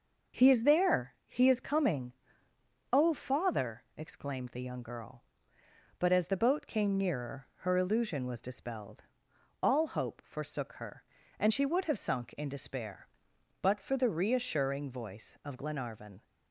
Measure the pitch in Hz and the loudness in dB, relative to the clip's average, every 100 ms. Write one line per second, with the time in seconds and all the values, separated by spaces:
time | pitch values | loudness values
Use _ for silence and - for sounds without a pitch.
0 | _ _ _ - 262 247 240 311 381 147 | _ _ _ 4 6 8 6 4 4 2
1 | 127 _ _ - 254 254 - 247 277 143 | -2 _ _ 4 4 4 2 0 2 0
2 | 127 - _ _ _ _ _ _ _ 262 | -6 -12 _ _ _ _ _ _ _ 4
3 | 330 302 - 277 370 180 123 110 _ - | 4 0 -2 0 2 0 -2 -6 _ -12
4 | 156 - 143 131 127 123 127 127 120 120 | -10 -6 -6 -4 -6 -6 -6 -8 -8 -8
5 | 113 123 _ _ _ _ _ - _ _ | -10 -14 _ _ _ _ _ -20 _ _
6 | 175 180 170 190 233 294 - 220 202 196 | 2 2 2 2 2 2 -2 -2 0 2
7 | 190 127 120 127 - _ 180 180 180 226 | 0 -2 -4 -8 -12 _ 0 2 2 0
8 | 226 139 127 120 - - - 113 107 110 | 0 -2 -4 -6 -6 -8 -8 -8 -10 -16
9 | _ _ _ _ _ _ 196 285 320 170 | _ _ _ _ _ _ 0 2 0 -2
10 | 127 - _ - 147 - 135 - 113 - | -4 -6 _ -8 -6 -6 -6 -8 -10 -12
11 | _ _ _ _ 214 - 277 339 370 247 | _ _ _ _ 0 2 0 0 0 -2
12 | - 127 120 - 147 139 - 131 110 92 | 0 -4 -4 -6 -6 -4 -6 -6 -6 -10
13 | - _ _ _ _ _ 185 208 - 269 | -20 _ _ _ _ _ 0 0 -2 0
14 | 247 160 202 247 - 151 135 139 143 123 | 0 2 0 0 0 0 0 -2 -4 -6
15 | 110 104 - - 151 127 143 151 120 110 | -8 -8 -10 -8 -10 -6 -6 -4 -6 -8
16 | 104 98 _ _ _ | -14 -16 _ _ _